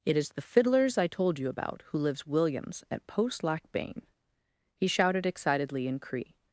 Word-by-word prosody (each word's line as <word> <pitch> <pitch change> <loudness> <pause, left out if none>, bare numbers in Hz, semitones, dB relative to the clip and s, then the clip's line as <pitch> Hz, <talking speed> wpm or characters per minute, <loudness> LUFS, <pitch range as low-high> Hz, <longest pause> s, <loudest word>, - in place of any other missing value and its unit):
"It 155 -1 +3
is 150 0 +1
the 140 - -9
fiddlers 250 - +4
I 175 - +4
told 180 -3 0
you 135 - -2
about, 130 - -6
who - - -3
lives 145 -2 -1
Williams 155 -3 -1
at - - -7
Post 220 +1 -1
Lac 160 0 -2
Bain!" - - -5 0.7
he 190 - +1
shouted 185 0 +3
excitedly 140 -6 0
in 130 +1 -3
Cree. 130 -3 -8
155 Hz, 185 wpm, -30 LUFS, 140-185 Hz, 0.7 s, fiddlers